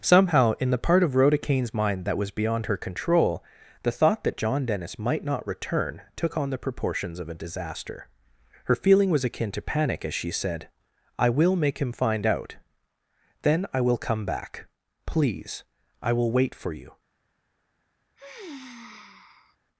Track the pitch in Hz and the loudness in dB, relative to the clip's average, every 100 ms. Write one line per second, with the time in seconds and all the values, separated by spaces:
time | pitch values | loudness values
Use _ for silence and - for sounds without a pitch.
0 | - 180 185 147 113 - 127 127 - 180 | 8 6 8 4 4 2 0 0 4 4
1 | 170 127 135 147 - 135 120 110 107 95 | 4 4 4 4 0 0 0 0 0 0
2 | 90 87 101 - 107 113 104 101 - 90 | -2 -2 -2 -2 -2 -2 -2 -4 -4 -6
3 | - 170 107 82 - - - _ 120 - | 2 2 2 0 -10 -20 -20 _ -6 2
4 | 160 214 127 - 110 139 123 101 87 - | 2 4 -2 -2 -2 -2 -2 -2 -4 -4
5 | 107 147 156 131 - 92 - 165 76 71 | -2 -2 -2 -4 -4 -8 -4 -2 -2 -6
6 | - - 165 - 139 135 135 - 95 85 | -14 -6 -4 -2 -4 -4 -6 -4 -4 -4
7 | 92 85 80 82 87 90 85 78 - - | -6 -8 -8 -8 -8 -6 -8 -8 -10 -12
8 | - _ _ _ _ - - 127 196 196 | -16 _ _ _ _ -12 0 2 6 6
9 | 196 151 123 - 110 - - 147 147 80 | 6 2 0 -2 -4 -4 -4 0 0 -2
10 | 78 - 85 - 95 82 - _ _ _ | -4 -4 -4 -4 -4 -6 -10 _ _ _
11 | _ - 123 123 175 185 147 - 131 117 | _ 0 0 4 2 4 0 0 -6 0
12 | 117 110 110 76 - - _ _ _ _ | 0 2 2 0 -4 -16 _ _ _ _
13 | _ _ _ _ 147 160 190 131 123 120 | _ _ _ _ 0 2 0 0 2 2
14 | - 110 104 69 - - - _ _ _ | 0 -2 -2 -4 -6 -16 -18 _ _ _
15 | - 160 139 87 - - _ _ _ _ | -4 0 0 -2 -8 -14 _ _ _ _
16 | - 120 117 123 131 - 92 76 65 - | -2 0 2 2 0 -2 -6 -6 -12 -20
17 | _ _ _ _ _ _ _ _ _ _ | _ _ _ _ _ _ _ _ _ _
18 | _ _ 554 523 370 277 254 240 226 214 | _ _ -20 -14 -12 -12 -14 -16 -18 -20
19 | 202 196 - - _ _ _ | -20 -20 -20 -20 _ _ _